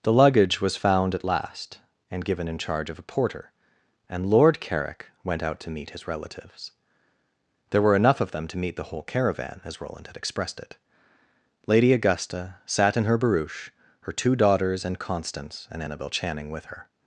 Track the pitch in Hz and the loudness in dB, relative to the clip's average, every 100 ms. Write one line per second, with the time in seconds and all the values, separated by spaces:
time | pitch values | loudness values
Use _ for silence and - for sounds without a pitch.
0 | - 117 139 123 95 - 98 - 101 95 | 4 8 8 8 4 2 -2 0 2 4
1 | 95 92 92 90 - - - - _ _ | 2 -2 -2 -2 -4 -14 -18 -20 _ _
2 | _ 90 90 87 85 80 - 78 78 80 | _ -6 -4 -4 -4 -6 -4 -4 -4 -10
3 | - - 120 - - _ _ _ _ _ | -6 -2 -2 -4 -16 _ _ _ _ _
4 | _ 90 95 110 156 - - 82 71 - | _ -6 2 6 6 4 -4 -4 -4 -10
5 | - _ 90 85 80 76 - 78 71 78 | -20 _ -6 -2 -4 -6 -10 -10 -10 -12
6 | - 78 78 - 92 - - _ _ _ | -8 -8 -8 -14 -18 -18 -20 _ _ _
7 | _ _ _ _ _ _ _ 104 104 101 | _ _ _ _ _ _ _ 2 4 6
8 | 120 139 104 82 80 87 90 82 78 80 | 4 2 -2 -4 -8 -6 -6 -6 -10 -10
9 | - 127 123 78 64 - 82 80 76 - | -6 -2 -2 -2 -10 -12 -14 -12 -12 -14
10 | - - - - 92 - - - _ _ | -16 -12 -8 -6 -8 -10 -18 -20 _ _
11 | _ _ _ _ _ _ - 110 120 127 | _ _ _ _ _ _ 2 4 6 6
12 | 104 87 - 90 92 95 - - 101 120 | 4 0 -4 -8 -10 -14 -6 2 2 4
13 | 107 117 123 90 78 - - _ _ _ | 2 2 2 2 -2 -10 -16 _ _ _
14 | - - 127 127 104 95 92 92 92 92 | -10 -2 0 4 4 4 2 -2 -4 -6
15 | - 87 80 76 71 - - 82 76 73 | -4 -6 -6 -10 -12 -16 -12 -10 -8 -8
16 | 69 - 90 76 73 78 - - - _ | -8 -6 -6 -6 -8 -10 -12 -18 -18 _